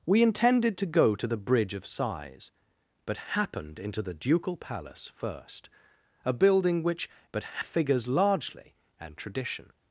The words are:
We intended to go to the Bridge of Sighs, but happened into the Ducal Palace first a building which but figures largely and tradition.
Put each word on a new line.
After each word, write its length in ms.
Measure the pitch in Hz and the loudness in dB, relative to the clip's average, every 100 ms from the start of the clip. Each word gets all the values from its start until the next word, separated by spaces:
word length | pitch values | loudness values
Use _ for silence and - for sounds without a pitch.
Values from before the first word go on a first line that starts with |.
We 180 | - 214 | 4 6
intended 540 | 233 220 240 247 226 185 | 6 6 4 4 2 -2
to 80 | 180 | 0
go 280 | 160 123 | 4 4
to 120 | 101 113 | 4 -2
the 100 | 110 | -4
Bridge 380 | 98 123 104 | 2 2 2
of 100 | 95 | -4
Sighs, 640 | - - 123 82 73 65 - _ _ _ _ _ | -10 -6 -4 -4 -10 -16 -20 _ _ _ _ _
but 300 | - 107 - | -8 -8 -4
happened 420 | 208 208 107 76 78 | -4 -4 -6 -10 -8
into 240 | 104 104 | -6 -4
the 140 | 92 | -6
Ducal 420 | 80 123 170 175 175 | -4 0 2 0 -8
Palace 540 | - 107 71 - - | -8 -10 -10 -16 -18
first 560 | _ 110 76 - - - _ _ _ _ _ | _ -8 -8 -12 -18 -18 _ _ _ _ _
a 100 | 127 | -4
building 500 | 123 196 190 180 170 | 4 4 6 2 0
which 260 | 165 170 - _ _ | -2 -4 -8 _ _
but 300 | - - - | -6 -6 -10
figures 480 | - 165 143 131 117 | -4 -2 2 2 2
largely 680 | 143 202 190 - - - _ _ _ | 2 2 2 -2 -12 -20 _ _ _
and 160 | 82 | -14
tradition. 560 | 76 104 101 123 - 65 _ _ | -10 -8 -6 -6 -8 -12 _ _